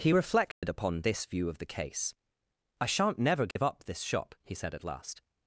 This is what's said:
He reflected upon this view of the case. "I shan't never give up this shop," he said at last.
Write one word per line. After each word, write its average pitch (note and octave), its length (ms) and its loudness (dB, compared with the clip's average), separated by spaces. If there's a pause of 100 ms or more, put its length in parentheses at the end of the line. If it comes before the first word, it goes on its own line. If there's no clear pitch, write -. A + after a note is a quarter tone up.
He D#3+ 120 6
reflected F3+ 580 2
upon E2+ 320 -2
this G#2+ 260 0
view F2 240 0
of D#2 80 -8
the E2+ 80 -8
case. - 480 -6 (640)
"I C3 60 0
shan't G3 320 2
never C3+ 300 4
give - 160 -2
up - 220 -2
this - 160 -8
shop," - 420 -2
he - 100 -10
said E2+ 220 -6
at D2+ 80 -12
last. - 380 -8 (240)